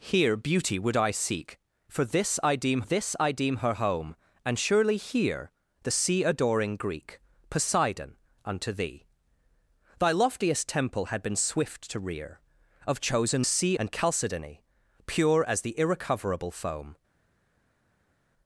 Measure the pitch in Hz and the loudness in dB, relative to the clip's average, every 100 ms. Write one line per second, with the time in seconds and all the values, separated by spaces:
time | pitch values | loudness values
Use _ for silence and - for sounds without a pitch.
0 | - 190 135 107 143 180 - 95 113 117 | 2 4 4 2 2 0 0 0 2 2
1 | 110 101 - 90 - - _ _ _ - | 2 0 -2 -2 -4 -20 _ _ _ -2
2 | 123 170 202 - 151 139 131 131 101 185 | 2 2 0 0 0 2 2 0 0 -2
3 | - - 151 135 135 127 123 110 107 85 | -2 0 0 2 -2 0 0 0 0 0
4 | 78 - _ _ 127 120 - 208 214 214 | -4 -12 _ _ -4 -2 2 4 4 0
5 | - 247 147 71 69 _ _ _ 127 - | 0 0 2 0 -8 _ _ _ -4 0
6 | - 180 160 160 123 113 104 104 104 78 | 2 2 2 2 2 2 0 -2 -4 -4
7 | - - _ _ _ 156 - 185 135 87 | -10 -20 _ _ _ -2 0 2 2 -2
8 | 67 - _ _ - 95 - 98 82 67 | -12 -16 _ _ -6 -4 -4 -2 -4 -4
9 | _ _ _ _ _ _ _ _ _ - | _ _ _ _ _ _ _ _ _ 0
10 | 170 165 247 - 180 - - 156 131 - | 2 4 2 2 0 0 -2 -2 -2 -2
11 | 90 107 107 101 - 160 147 - - 110 | -4 -4 -2 -2 0 0 -2 -6 -10 -6
12 | 92 80 73 - _ _ _ _ - 135 | -6 -6 -8 -14 _ _ _ _ -4 -2
13 | - 123 117 135 127 - 180 185 110 - | 0 2 2 2 0 2 0 0 -2 0
14 | 170 - 110 87 76 73 _ _ _ _ | 0 0 -2 -4 -8 -16 _ _ _ _
15 | - - 156 156 156 113 117 113 160 180 | -6 2 4 4 2 -2 -2 0 0 0
16 | - 123 101 90 87 - 87 78 73 - | -2 -2 0 -2 -4 -6 -6 -6 -10 -18
17 | _ _ _ _ _ _ _ _ _ _ | _ _ _ _ _ _ _ _ _ _
18 | _ _ _ _ | _ _ _ _